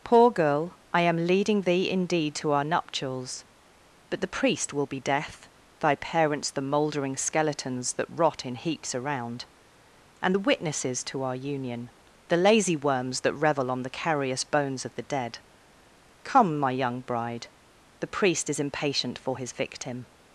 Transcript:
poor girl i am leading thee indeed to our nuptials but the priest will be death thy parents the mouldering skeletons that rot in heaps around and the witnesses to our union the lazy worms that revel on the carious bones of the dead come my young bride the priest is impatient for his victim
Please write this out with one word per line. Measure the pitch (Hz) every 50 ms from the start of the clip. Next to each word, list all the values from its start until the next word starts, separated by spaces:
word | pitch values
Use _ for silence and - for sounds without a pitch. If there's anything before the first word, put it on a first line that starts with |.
| _
poor | - 240 233 233 240
girl | - - 160 147 143 147 165 180 - - - -
i | - 175
am | 175 170 165 165 170
leading | 170 180 196 208 220 214 202
thee | 180 180 175 185 185 -
indeed | - 190 180 165 180 170 151 151 143
to | - - 156
our | 143 143 143
nuptials | 151 170 160 - - - - 147 131 131 127 127 127 - - - - - _ _ _ _ _ _ _ _ _ _ _
but | 180 -
the | 190 -
priest | - - - 262 180 - - -
will | - 143 143
be | - 139 135
death | - - 139 143 160 - - - - - - - - - - _
thy | - 156 139
parents | - - - - 165 160 147 151 139 139 -
the | - 143
mouldering | 135 135 147 147 151 151 147 147 139 135 135
skeletons | - - - - 160 156 156 143 - - 135 127 123 123 - -
that | - - -
rot | 123 135 165 151 - - -
in | 131 123
heaps | 113 - 170 147 - - - -
around | 127 123 147 147 127 120 117 120 120 - - - _ _ - _ _ _ _ _ - _ - _ _
and | - 185 185
the | 202 196
witnesses | 196 - - 175 156 139 - - 131 127 - -
to | - - 135
our | 131 131 127
union | 131 131 143 143 135 131 123 120 120 120 117 - - _ - _ - _ -
the | 175
lazy | 170 180 202 226 226 190 180 165
worms | 143 139 147 135 127 127 127 127 -
that | - 131 87
revel | 139 156 151 151 139 131 123
on | 127 127
the | 123 131 -
carious | - - 170 156 143 139 131 127 127 -
bones | - - 147 143 139 135 127 -
of | 120 -
the | -
dead | 113 - 147 135 120 117 - - - - - - - - - - - - - - - - - - _
come | - - 269 233 175 151 147
my | 143 131
young | 127 127 135 123 123 127
bride | 127 - 123 117 117 117 117 117 - - - _ - - - - _ - - -
the | - -
priest | - - 208 185 165 - - -
is | 143 151
impatient | 143 143 - - 156 147 135 - - 247 - -
for | - 131 127 127
his | 131 120
victim | - - 143 - - - - 131 120 123 120 - - _ - -